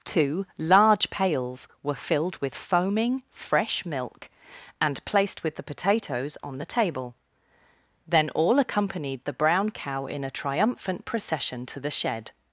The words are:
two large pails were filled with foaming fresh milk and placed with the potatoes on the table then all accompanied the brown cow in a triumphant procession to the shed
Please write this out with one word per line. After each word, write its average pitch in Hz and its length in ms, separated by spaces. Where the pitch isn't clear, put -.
two 160 420
large 196 540
pails 127 580
were 143 120
filled 160 440
with 135 160
foaming 214 760
fresh - 560
milk 139 440
and 147 240
placed - 380
with 160 140
the 180 60
potatoes 147 800
on 131 160
the 131 60
table 131 500
then 156 240
all 185 280
accompanied 180 680
the 143 80
brown 180 380
cow 135 360
in 139 180
a 135 60
triumphant 180 760
procession 131 600
to - 140
the 143 100
shed 117 400